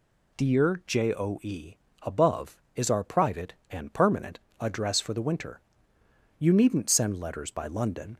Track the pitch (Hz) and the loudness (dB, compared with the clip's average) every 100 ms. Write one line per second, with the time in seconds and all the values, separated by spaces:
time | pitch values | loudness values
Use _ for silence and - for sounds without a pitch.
0 | _ _ _ - 135 131 156 185 - 120 | _ _ _ -4 2 4 4 0 -2 0
1 | 113 104 101 101 107 90 80 - _ _ | 0 -2 -4 -6 -8 -10 -12 -20 _ _
2 | - 101 160 - - - _ - 123 104 | -8 4 4 2 -10 -16 _ -6 0 0
3 | 101 - 151 80 90 - _ 87 73 - | 0 0 0 -2 -10 -14 _ -12 -10 2
4 | 214 - - - _ _ 113 98 104 98 | 2 2 -6 -16 _ _ -6 -2 -2 -2
5 | - 110 123 165 - - _ _ _ _ | -2 -4 -2 -4 -6 -14 _ _ _ _
6 | _ _ _ _ 156 190 247 151 - - | _ _ _ _ 4 6 6 2 2 2
7 | 110 92 85 78 73 - 78 92 117 85 | 2 -2 -6 -8 -8 -8 -6 -2 -2 -2
8 | 82 | -10